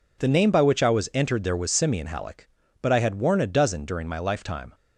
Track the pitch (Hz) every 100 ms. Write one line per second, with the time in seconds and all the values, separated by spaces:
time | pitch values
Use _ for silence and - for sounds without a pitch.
0 | _ _ 131 147 214 170 143 131 123 113
1 | 92 131 139 120 92 90 87 - 160 98
2 | 76 71 52 - _ _ _ _ 131 123
3 | 113 98 135 196 110 135 143 85 73 85
4 | 82 82 92 101 - 76 65 _ _